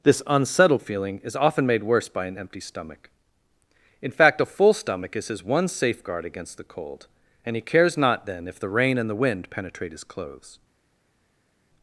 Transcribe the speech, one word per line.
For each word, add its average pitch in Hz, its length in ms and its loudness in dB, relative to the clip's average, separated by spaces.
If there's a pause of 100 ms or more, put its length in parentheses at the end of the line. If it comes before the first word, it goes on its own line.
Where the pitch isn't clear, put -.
This 143 220 6
unsettled 143 560 4
feeling 98 420 -6
is 117 120 -10
often 139 320 2
made 113 160 2
worse 110 260 2
by 92 160 -4
an 92 120 -8
empty 98 240 -12
stomach. 80 500 -14 (920)
In 131 100 -6
fact 151 280 4
a 139 60 2
full 208 260 4
stomach 92 420 -4
is 104 140 -6
his 98 160 -8
one 151 240 0
safeguard 101 560 -4
against 85 320 -12
the - 80 -16
cold, 73 440 -14 (360)
and 117 100 -6
he 113 80 -4
cares 165 360 4
not 127 280 2
then 87 220 -8
if 90 100 -12
the 98 120 -6
rain 127 280 2
and 113 120 -2
the 104 60 -4
wind 107 340 -2
penetrate 90 420 -10
his 80 120 -18
clothes. - 560 -14 (1200)